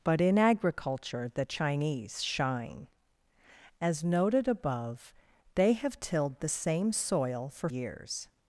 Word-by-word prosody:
But 165 -1 +3
in 185 +3 +6
agriculture 150 - +2
the 135 +1 -1
Chinese 145 -8 -2
shine. 130 -5 -2 0.9
As 170 -2 0
noted 190 +10 +3
above 125 - -3 0.4
they 195 +5 +6
have 245 +3 -4
tilled 145 -7 -2
the 160 - -3
same 170 +7 0
soil 130 - 0
for 170 +5 -5
years. 125 -5 -6
155 Hz, 120 wpm, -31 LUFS, 130-185 Hz, 0.9 s, in